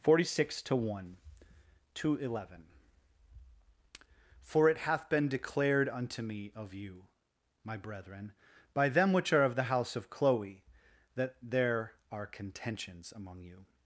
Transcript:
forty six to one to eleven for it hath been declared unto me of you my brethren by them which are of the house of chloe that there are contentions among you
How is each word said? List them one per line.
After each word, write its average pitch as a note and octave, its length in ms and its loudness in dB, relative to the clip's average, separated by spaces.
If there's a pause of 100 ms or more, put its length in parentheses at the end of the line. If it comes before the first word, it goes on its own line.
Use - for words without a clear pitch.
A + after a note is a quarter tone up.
forty E3 380 4
six - 240 -2
to - 120 0
one G2+ 420 -4 (760)
to D3+ 220 0
eleven G#2+ 480 -8 (1800)
for D#3 260 4
it D#3+ 120 4
hath D#3 300 -2
been D3 180 2
declared C#3 600 2
unto A#2+ 360 -6
me G#2 320 -8
of G#2 180 -12
you F#2+ 320 -12 (580)
my A2 140 -8
brethren G2+ 540 -12 (420)
by C#3 160 4
them F#3 240 4
which F3+ 180 2
are D3 120 8
of B2 120 2
the B2+ 140 0
house B2 260 0
of A2+ 140 -6
chloe G#2+ 540 2 (500)
that B2+ 260 -4
there A#2+ 540 0 (180)
are G#2 140 -8
contentions F#2+ 840 -10
among F#2 300 -14
you F2+ 260 -18 (180)